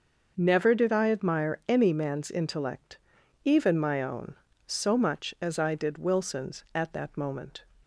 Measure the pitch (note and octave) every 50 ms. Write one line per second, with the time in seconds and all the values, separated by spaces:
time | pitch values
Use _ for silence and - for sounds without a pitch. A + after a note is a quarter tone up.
0 | _ _ _ _ _ _ _ F#3 F3 F3+ F3+ F#3 - A3+ A#3+ A3 A#3+ A3 A3+ G#3+
1 | A3 A3 A3 G3+ - F3 E3 D#3 D3+ D#3 D#3 - _ - A#3+ B3+ A#3+ F#3 D#3 D#3
2 | D#3 D3 C#3+ D3 D3 - - F3 E3 D3+ - D#3+ C#3 B2+ C#3 - _ _ - _
3 | _ _ _ _ _ _ _ _ _ C#4 D4 D#4 - G3 E3 D#3+ D3+ D3 C#3+ C#3
4 | C3 C3+ B2+ A#2 A#2 - - _ _ _ _ _ _ - - - - G3+ G#3+ B3
5 | A#3 D#3+ D3 - - - - _ F3 E3+ D#3 - D#3 D#3 D#3 D3+ D#3 D3+ D3 D#3+
6 | D#3 F3 F#3 F#3+ F#3 - - C3+ C3+ - - - _ _ _ E3 E3 D#3+ - D3+
7 | D3 C#3+ _ D3+ C#3+ C#3 C3+ C3 C#3+ C#3 _ - _ _ _ _ _